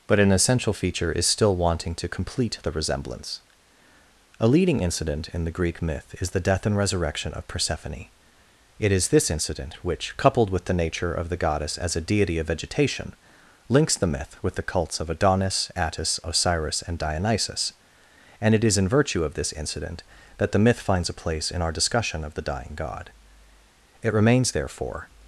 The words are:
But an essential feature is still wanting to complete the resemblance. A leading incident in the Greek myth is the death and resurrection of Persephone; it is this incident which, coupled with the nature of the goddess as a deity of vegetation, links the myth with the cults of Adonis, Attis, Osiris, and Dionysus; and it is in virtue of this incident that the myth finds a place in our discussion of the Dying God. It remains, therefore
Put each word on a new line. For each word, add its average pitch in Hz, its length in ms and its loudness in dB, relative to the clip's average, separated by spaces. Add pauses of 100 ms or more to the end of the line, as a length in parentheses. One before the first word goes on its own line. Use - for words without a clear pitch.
But 104 120 6
an 101 120 8
essential 107 420 4
feature 90 380 -2
is 85 160 0
still 104 280 4
wanting 85 400 0
to - 120 -8
complete - 560 -4
the - 80 -2
resemblance. 69 720 -6 (960)
A 113 80 4
leading 151 340 4
incident 80 520 -2
in 85 120 -2
the 82 60 -2
Greek 85 300 -2
myth 76 380 -4
is 90 120 -4
the 98 80 -2
death 95 260 0
and 104 100 2
resurrection 90 580 -2
of - 140 -10
Persephone; - 640 -6 (680)
it 107 120 2
is 95 180 2
this 151 200 4
incident 76 540 -4
which, - 340 -4
coupled 123 320 2
with 92 160 -2
the 98 80 0
nature 85 400 0
of 82 160 -4
the 87 80 -2
goddess 76 400 -2
as - 180 -4
a 82 60 -2
deity 87 380 0
of 80 80 -4
vegetation, - 680 -2 (540)
links 147 260 4
the - 120 0
myth 69 340 -4
with 95 140 -2
the - 80 -4
cults - 360 -2
of 80 120 -4
Adonis, 95 640 2
Attis, 82 480 -4
Osiris, 82 580 0
and 85 160 -6
Dionysus; 82 760 -2 (680)
and 110 140 4
it 107 80 2
is 104 160 4
in 95 80 4
virtue 113 360 2
of 73 120 -4
this - 180 -4
incident 80 500 -8 (360)
that 104 120 0
the 101 80 4
myth 117 200 6
finds 90 300 0
a - 100 -8
place 80 320 -4
in 87 100 -2
our 82 100 0
discussion 82 520 -2
of 76 100 -10
the - 80 -6
Dying 71 320 -8
God. - 380 -10 (920)
It 107 140 0
remains, 117 400 6
therefore 65 560 -6 (180)